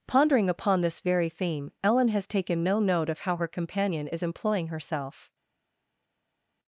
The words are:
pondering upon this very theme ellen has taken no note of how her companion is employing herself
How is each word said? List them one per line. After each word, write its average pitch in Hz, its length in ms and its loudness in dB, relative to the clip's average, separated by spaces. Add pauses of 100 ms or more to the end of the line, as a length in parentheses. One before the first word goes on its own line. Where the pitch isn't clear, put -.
pondering 254 420 4
upon 185 320 2
this 170 180 0
very 180 300 0
theme 156 420 -4 (120)
ellen 240 260 4
has 208 180 -2
taken 175 360 0
no 196 160 2
note 180 300 2
of 156 100 -4
how 180 180 -4
her 165 120 -4
companion 175 600 -2
is 165 180 -4
employing 175 440 -2
herself 156 640 -6 (1500)